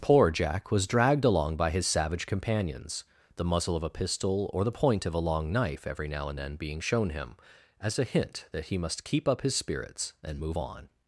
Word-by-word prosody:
Poor 145 - +8
Jack 90 +4 -2
was 100 -3 +3
dragged 130 +6 +5
along 80 - +4
by 85 0 +3
his 90 +1 0
savage 85 +1 +1
companions, 105 -4 -2 0.3
the 85 - -3
muzzle 85 +1 +1
of 80 - -2
a 80 - -2
pistol 95 +3 -1
or 90 - +1
the 120 - +1
point 115 -7 +2
of 95 - -2
a 85 - +1
long 80 -2 -1
knife - - 0
every 75 - -5
now 75 -1 -5
and 70 0 -7
then 70 +1 -7
being 75 0 -7
shown 110 +3 +1
him, 70 -6 -8 0.5
as - - -2
a - - +4
hint - - -2
that 80 0 -6
he 100 - -2
must 80 -2 -3
keep 150 +1 0
up 135 -3 +3
his 135 -1 +1
spirits - - -3
and 75 -2 -8
move 80 +2 -4
on. 85 - -6
85 Hz, 220 wpm, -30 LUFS, 80-105 Hz, 0.5 s, Poor